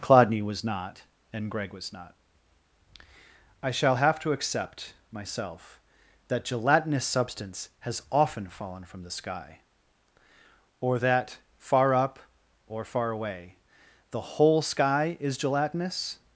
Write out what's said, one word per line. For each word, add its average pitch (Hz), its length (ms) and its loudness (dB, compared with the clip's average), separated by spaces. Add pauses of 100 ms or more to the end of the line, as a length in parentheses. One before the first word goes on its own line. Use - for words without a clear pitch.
Chladni 113 400 8
was 104 220 -6
not, 98 400 -8 (280)
and 107 180 -8
Greg 101 240 -6
was 92 200 -12
not. 90 220 -18 (1500)
I 135 80 -2
shall 131 240 2
have 147 260 2
to 156 100 -2
accept, - 640 -6 (160)
myself, 101 680 -10 (480)
that 123 180 -2
gelatinous 139 600 2
substance - 640 -4 (120)
has 117 200 -8 (100)
often 131 360 0
fallen 92 360 -12
from 90 200 -16
the 87 80 -14
sky 87 480 -10 (1200)
Or 127 180 0
that, 127 400 0 (200)
far 135 360 4
up, 131 260 0 (480)
or 110 160 -8
far 117 280 -4
away, 98 460 -8 (540)
the 117 100 -6
whole 156 400 4
sky 147 580 0
is 139 180 -4
gelatinous? 151 800 -4 (180)